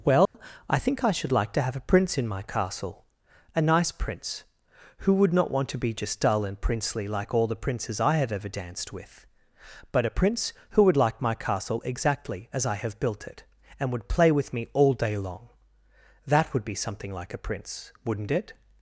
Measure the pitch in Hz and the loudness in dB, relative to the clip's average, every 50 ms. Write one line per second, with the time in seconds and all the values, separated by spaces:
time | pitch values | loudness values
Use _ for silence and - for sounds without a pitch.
0 | _ 151 131 143 185 - - - - - - - _ - - 127 - - 285 - | _ 4 6 6 6 4 2 -18 -20 -20 -20 -20 _ -2 -2 0 2 0 -2 2
1 | - 226 175 - - 131 131 110 104 - - 151 127 131 127 135 - - - 185 | 0 0 0 0 -2 2 2 2 2 2 0 -2 -2 0 -4 -6 0 4 4 4
2 | 190 175 - 143 120 110 98 95 101 - - 117 95 92 - - - 90 - - | 4 4 -2 -2 -2 -2 -4 -6 -8 -4 -2 -2 -2 -2 -4 -8 -8 -10 -10 -12
3 | _ _ _ _ _ _ _ - _ _ _ 165 156 156 160 170 175 - - - | _ _ _ _ _ _ _ -20 _ _ _ 0 4 4 4 4 2 0 -4 -4
4 | - - 92 - - - - - - _ _ _ _ _ _ - - - _ _ | -4 -4 -4 -8 -10 -12 -12 -12 -14 _ _ _ _ _ _ -20 -20 -20 _ _
5 | - 196 196 190 202 180 170 180 175 - - 135 135 - - 123 123 117 110 - | 2 2 4 4 4 4 4 2 2 2 0 -2 -2 -2 -4 -4 -4 -4 -4 -4
6 | 104 - - _ - 127 107 107 104 98 98 - - - 120 113 - - - 117 | -6 -6 -4 _ 2 2 2 2 0 -4 -6 -4 -2 -2 0 0 -2 -4 -4 -4
7 | 101 101 107 101 101 - - 117 113 110 113 - - 151 123 113 - - 107 104 | -4 -2 -4 -4 -4 0 2 2 2 2 -2 -4 -4 -4 -4 -4 -6 -8 -4 0
8 | 113 135 160 160 139 117 107 95 107 98 - 104 90 87 87 - - - - 90 | 2 2 2 2 0 0 -2 -6 -6 -8 -8 -8 -10 -10 -10 -10 -10 -10 -10 -14
9 | - - - - - _ _ _ _ _ _ _ - - - - - - - 127 | -14 -16 -20 -20 -20 _ _ _ _ _ _ _ -20 -20 -20 -20 -18 -2 0 0
10 | 113 113 - - 175 202 233 226 - - - - - _ - 214 208 190 160 139 | 0 2 0 2 2 2 2 -2 -6 -8 -10 -14 -20 _ 4 6 6 6 6 4
11 | 123 110 - - 123 117 113 - - - 104 95 - - 110 117 - 127 127 - | 2 2 0 -2 -2 -2 -2 -2 -2 -4 -4 -4 -2 -4 -6 -4 -4 -6 -8 -2
12 | - 147 143 - - - 107 92 113 _ - 131 147 123 104 101 - 113 101 _ | -2 -2 -2 -2 -6 -10 -10 -10 -10 _ -6 -4 -4 -4 -4 -4 -6 -8 -6 _
13 | 135 120 104 - - - - - - _ _ _ _ _ - - 143 127 123 117 | -4 -4 -4 -6 -12 -16 -16 -18 -20 _ _ _ _ _ -8 -6 -4 -4 -4 -6
14 | - - - - 170 165 151 143 135 - - 120 117 - _ 139 143 139 131 - | -4 -2 2 4 6 6 6 2 0 -2 -6 -8 -8 -4 _ 4 4 4 4 2
15 | 120 110 107 101 98 92 87 92 120 - _ _ _ _ _ _ _ _ _ _ | -2 -2 -2 -4 -4 -6 -8 -12 -16 -20 _ _ _ _ _ _ _ _ _ _
16 | _ _ _ _ _ - 147 151 160 - - 127 104 113 98 - - - 104 - | _ _ _ _ _ 0 2 2 2 0 -4 -4 -4 -4 -8 -6 -8 -8 -8 -8
17 | - 98 98 90 87 - - - - - 107 87 - - - - - - _ _ | -10 -10 -10 -10 -10 -10 -12 -10 -6 -8 -8 -8 -8 -14 -14 -16 -16 -20 _ _
18 | _ 117 107 101 107 101 139 180 214 - - _ _ _ _ _ | _ -6 -4 -4 -2 -2 -2 -2 -2 -6 -20 _ _ _ _ _